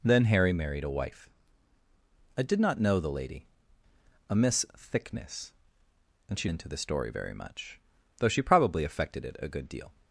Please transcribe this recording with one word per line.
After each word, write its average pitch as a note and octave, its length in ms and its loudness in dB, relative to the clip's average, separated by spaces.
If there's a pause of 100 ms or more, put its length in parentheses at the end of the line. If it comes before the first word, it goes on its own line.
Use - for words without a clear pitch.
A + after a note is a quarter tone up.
Then A#2+ 220 6
Harry F#2+ 280 6
married D2 300 -2
a C#2+ 60 -4
wife. C#2 400 -6 (1080)
I C3 60 -2
did G3+ 160 0
not G#3 200 2
know G2+ 200 4
the D#2 120 -2
lady C2+ 340 -8 (840)
a G2+ 60 0
Miss A#2+ 300 2 (120)
Thickness - 760 -8 (800)
and G2+ 100 -4
she - 80 -2
into E2 220 -4
the C#2+ 100 -8
story C2+ 320 -4
very G1+ 240 -8
much, - 460 -14 (380)
though A#2+ 100 2
she C3+ 140 2
probably G2 420 4
affected D2 400 -6
it B1+ 160 -12
a - 80 -8
good C2+ 220 -8
deal. - 240 -12 (160)